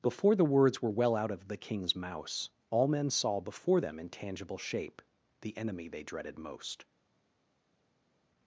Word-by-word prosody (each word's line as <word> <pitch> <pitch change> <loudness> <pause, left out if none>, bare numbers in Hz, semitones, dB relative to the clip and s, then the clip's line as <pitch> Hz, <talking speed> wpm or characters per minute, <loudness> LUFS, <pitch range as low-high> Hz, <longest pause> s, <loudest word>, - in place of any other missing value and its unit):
Before 125 - +5
the 185 -6 +6
words 135 -3 +6
were 115 - +1
well 120 +2 +3
out 110 +1 -1
of 95 -1 -7
the 105 0 -6
King's 95 -6 -1
mouse 90 -1 -5 0.2
all 120 +4 +5
men 145 -1 +1
saw 100 -5 +2
before 110 - +2
them 80 - -2
in 85 - -9
tangible 95 +2 -9
shape - - -5 0.4
the 110 - -9
enemy 95 -7 -6
they 75 - -10
dreaded - - -9
most. - - -9
110 Hz, 165 wpm, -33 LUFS, 95-135 Hz, 0.4 s, the